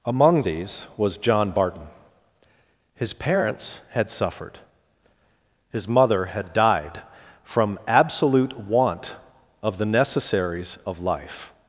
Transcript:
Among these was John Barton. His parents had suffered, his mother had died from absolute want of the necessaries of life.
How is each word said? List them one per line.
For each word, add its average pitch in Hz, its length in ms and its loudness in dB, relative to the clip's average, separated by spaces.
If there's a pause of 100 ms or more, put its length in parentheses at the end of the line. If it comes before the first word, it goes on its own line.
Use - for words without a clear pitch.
Among 143 360 4
these 90 460 -4 (100)
was 104 200 0
John 107 340 2
Barton. 90 320 -2 (1120)
His 117 180 -6
parents - 760 -4
had 110 200 -2
suffered, - 500 -6 (1120)
his 107 160 -6
mother 113 380 4
had 95 280 -8
died 98 480 2 (420)
from 104 420 0
absolute 135 720 2
want 107 580 -2 (460)
of 101 160 -4
the 107 80 0
necessaries 98 1000 -2
of 87 140 -8
life. 85 520 -6 (160)